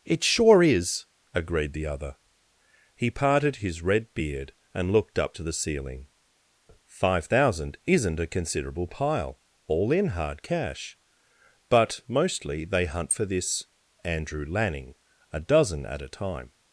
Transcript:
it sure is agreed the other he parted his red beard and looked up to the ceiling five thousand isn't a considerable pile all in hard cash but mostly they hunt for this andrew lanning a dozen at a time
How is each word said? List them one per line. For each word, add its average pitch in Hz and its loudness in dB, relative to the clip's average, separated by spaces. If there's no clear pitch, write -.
it 165 -2
sure 220 8
is 95 4
agreed 80 0
the 78 -4
other 71 -8
he 120 -2
parted 143 2
his 85 -6
red 104 0
beard 69 -6
and 92 -2
looked 104 2
up 73 -2
to - -12
the 80 -4
ceiling 67 -6
five 92 -2
thousand 98 0
isn't 107 2
a 82 -2
considerable 82 -4
pile 123 -4
all 90 0
in 185 2
hard 76 -6
cash 147 -6
but 113 4
mostly 117 -2
they 90 0
hunt 82 -4
for 110 -2
this 92 -4
andrew 78 -4
lanning 76 -4
a 80 -6
dozen 87 2
at 69 -8
a 67 -12
time 76 -8